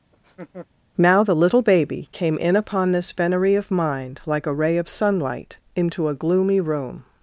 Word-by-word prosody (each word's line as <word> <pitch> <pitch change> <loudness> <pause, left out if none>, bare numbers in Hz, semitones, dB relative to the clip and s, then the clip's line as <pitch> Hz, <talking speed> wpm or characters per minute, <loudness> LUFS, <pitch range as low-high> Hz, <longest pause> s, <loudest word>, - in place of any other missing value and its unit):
Now 180 +4 +6
the 190 -5 +1
little 180 +10 +4
baby 180 - +1
came 160 -4 -2
in 175 +5 +1
upon 195 -3 0
this 175 0 0
venery 180 +3 +1
of 205 0 -4
mind 140 -7 -3
like 150 0 -3
a 145 - -2
ray 155 +3 0
of 170 0 -3
sunlight 195 -10 -3 0.2
into 170 -2 -1
a 150 - -2
gloomy 185 +6 +1
room. 150 -7 -5
175 Hz, 165 wpm, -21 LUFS, 155-190 Hz, 0.2 s, Now